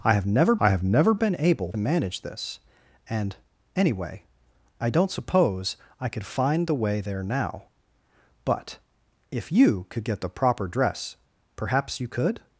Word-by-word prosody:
I 110 Hz, -, +6 dB
have 100 Hz, -2 st, +1 dB
never 125 Hz, -, +5 dB
I 105 Hz, -, +6 dB
have 95 Hz, -2 st, +1 dB
never 115 Hz, -, +5 dB
been 210 Hz, -3 st, +1 dB
able 170 Hz, +2 st, +2 dB
manage 105 Hz, -, 0 dB
this, -, -, -7 dB, 0.5 s
and, 105 Hz, -4 st, -3 dB, 0.4 s
anyway, -, -, 0 dB, 0.6 s
I 120 Hz, -, +1 dB
don't 180 Hz, +9 st, +3 dB
suppose 100 Hz, -, +1 dB, 0.2 s
I 130 Hz, -, -2 dB
could 110 Hz, -2 st, -7 dB
find 150 Hz, +9 st, +1 dB
the 155 Hz, -, +2 dB
way 105 Hz, -4 st, 0 dB
there 95 Hz, -1 st, -5 dB
now. 125 Hz, +8 st, -3 dB, 0.8 s
But, -, -, -3 dB, 0.5 s
if -, -, -6 dB
you 110 Hz, -, +6 dB
could 115 Hz, -, -6 dB
get 105 Hz, -3 st, -3 dB
the 90 Hz, -, -4 dB
proper 120 Hz, 0 st, +1 dB
dress, 85 Hz, -, -1 dB, 0.4 s
perhaps 135 Hz, +1 st, -1 dB
you 125 Hz, -, -4 dB
could? 175 Hz, -, -1 dB
120 Hz, 155 wpm, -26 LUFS, 100-160 Hz, 0.8 s, I